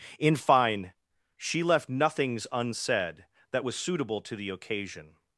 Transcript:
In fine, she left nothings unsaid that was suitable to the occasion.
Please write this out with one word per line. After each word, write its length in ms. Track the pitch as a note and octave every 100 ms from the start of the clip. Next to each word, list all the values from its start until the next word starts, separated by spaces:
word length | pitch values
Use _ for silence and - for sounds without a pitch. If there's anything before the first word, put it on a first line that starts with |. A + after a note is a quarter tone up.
| - -
In 160 | D3+
fine, 580 | D3+ - C3 A#2 G#2 F2+ _ _ _ _ _
she 260 | - E3
left 260 | E3+ D#3+ -
nothings 580 | C3 D#3 - C3+ A#2 -
unsaid 760 | B2 A#2+ A2 - A2 F2 E2 - _ _
that 140 | C3
was 120 | A#2+
suitable 460 | - - F3 A#2+ G#2
to 140 | -
the 140 | A2 G2
occasion. 680 | F#2+ - G#2 G2 F2 D#2 E2 _